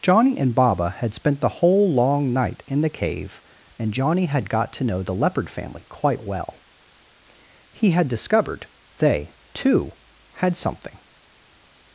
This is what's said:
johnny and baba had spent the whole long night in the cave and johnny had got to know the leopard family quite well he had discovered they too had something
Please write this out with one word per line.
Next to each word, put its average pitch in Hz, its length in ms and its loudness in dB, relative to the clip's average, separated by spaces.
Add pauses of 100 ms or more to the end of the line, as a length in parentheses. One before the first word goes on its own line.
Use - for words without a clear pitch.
johnny 226 380 4
and 127 160 2
baba 104 420 4
had 113 160 -4
spent 143 300 -2
the - 180 -2
whole 185 340 4
long 135 380 2
night 120 340 -2
in 135 140 -2
the 156 100 0
cave 87 520 -6 (360)
and 110 160 -4
johnny 160 320 0
had 139 220 -2
got 113 240 -2
to - 120 -4
know 95 180 0
the 92 120 -4
leopard 117 360 -2
family - 400 -12
quite - 320 -2
well 98 340 -8 (1120)
he - 200 2
had 165 180 2
discovered 123 580 -2 (320)
they 87 360 0 (200)
too 147 400 0 (400)
had 185 220 -2
something - 440 -8 (960)